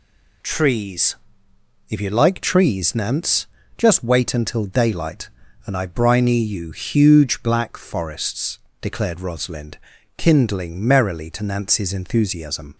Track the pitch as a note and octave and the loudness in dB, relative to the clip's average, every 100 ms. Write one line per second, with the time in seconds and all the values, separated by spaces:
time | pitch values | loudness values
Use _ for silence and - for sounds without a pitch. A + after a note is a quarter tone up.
0 | _ _ _ _ - - D3+ A#2 G2+ F2+ | _ _ _ _ -10 0 0 0 -4 -4
1 | - - _ _ _ _ _ _ _ F#2+ | -6 -6 _ _ _ _ _ _ _ -6
2 | G2 G#2+ D3 F#3 - F3+ F3+ F#2+ F2 A#2 | -2 2 2 2 0 2 2 0 -2 -2
3 | G#2 C#3+ - - - _ _ - A#3 - | -2 -2 -2 -4 -6 _ _ 2 2 2
4 | A#2 B2+ B2 A#2+ A2+ A#2 G2+ B2 A#2 F#2 | 2 2 2 -2 -2 -2 -2 0 0 0
5 | D#2+ G2+ - - - - - F#2+ F#2 G2 | -6 -10 -18 -18 -20 -14 -8 -6 -4 2
6 | A#2+ B2 B2 A#2+ A2 G2 E2 - - D3 | 4 4 4 2 0 -4 -8 -10 -2 4
7 | D3 D3+ C#3 - A#2 A#2 A#2 - - G2 | 8 8 6 0 0 -2 -2 -10 -8 -6
8 | E2 D2 - - - - _ _ G#2 - | -6 -6 -8 -8 -10 -12 _ _ -8 -4
9 | G2 E2+ F2+ E2 - D#2 D2+ - - _ | -4 -4 -8 -8 -8 -10 -12 -16 -20 _
10 | _ - E3+ D3+ A#2+ G2 F2 F2 A2+ C3+ | _ 0 4 4 4 0 -6 -4 2 2
11 | G#2 E2 D#2+ - G#2 G2+ G2 - F#2 F#2+ | 2 -4 -8 -6 -4 -4 -2 -2 -2 -4
12 | F2+ A#2 G#2 E2+ D#2 - D2 | -2 0 0 -4 -8 -10 -10